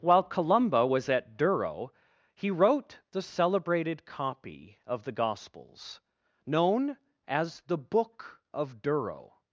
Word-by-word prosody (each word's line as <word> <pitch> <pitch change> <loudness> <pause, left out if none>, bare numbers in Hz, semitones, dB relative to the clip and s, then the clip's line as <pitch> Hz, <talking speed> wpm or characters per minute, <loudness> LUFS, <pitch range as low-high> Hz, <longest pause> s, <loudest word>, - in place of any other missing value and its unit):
While 175 +3 +7
Columba 185 - +3
was 130 +1 +1
at 125 -4 0
Durrow - - 0 0.4
he 200 - -3
wrote 200 - +3
the 190 - -3
celebrated 170 -3 0
copy 105 - -8
of 125 -3 -4
the - - -7
Gospels 105 - -6 0.5
known 195 - +2 0.3
as 155 +4 -2
the 175 - 0
"Book 225 - -3
of 135 -6 -6
Durrow." 145 +2 -3
165 Hz, 120 wpm, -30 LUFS, 130-190 Hz, 0.5 s, While